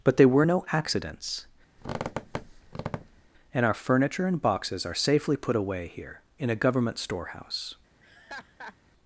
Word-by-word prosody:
But 135 - +4
they 140 - +11
were 135 +4 +7
no 175 +3 +3
accidents, 155 -1 -2 2.1
and - - +2
our - - +4
furniture 140 +8 +1
and 175 -5 -1
boxes 95 -2 0
are 85 - -6
safely 145 +1 +3
put 125 -3 -2
away 95 -5 -3
here - - -14 0.2
in 120 - -2
a 115 - +1
government 125 -1 +1
storehouse. - - -6
130 Hz, 125 wpm, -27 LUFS, 115-150 Hz, 2.1 s, they